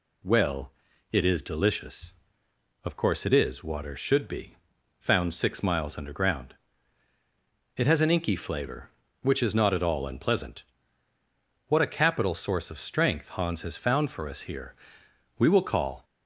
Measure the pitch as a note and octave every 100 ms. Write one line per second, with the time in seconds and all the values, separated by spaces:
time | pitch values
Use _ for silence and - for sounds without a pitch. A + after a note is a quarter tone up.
0 | _ _ F#2 A2+ E2 C#2 C2+ _ _ _
1 | _ G#2 F2+ E2+ - D#2 F2 - F#2 -
2 | - _ _ _ _ _ _ _ - -
3 | G#2 D#2+ G2+ C3+ C#2+ - D#2 D2+ D2 C#2+
4 | - C#3+ A2 - - - _ _ _ _
5 | - G2 F2 - A2 - G2 E2+ D2+ -
6 | C#2+ - F#2+ C#2+ C2 - _ _ _ _
7 | _ _ _ _ _ _ _ - B2+ D#3
8 | D#3 E3+ E3+ F2+ - D2+ C2+ B1+ - _
9 | _ _ C3+ C3+ A2+ G#2+ G#2 F#2 E2+ D2+
10 | C2+ C2 - A2 C2+ - _ _ _ _
11 | _ _ _ _ _ _ _ D#3 D3 -
12 | D#3+ E3 G2 E2 - F2+ - D#2 - -
13 | D#3+ D2+ - - F2 E2+ F2 - A#2+ C3+
14 | D3 - D2+ C#2 - C#2+ C2 _ - -
15 | _ _ _ _ B2 F#3+ F#3 F#2+ C2+ C2
16 | _ _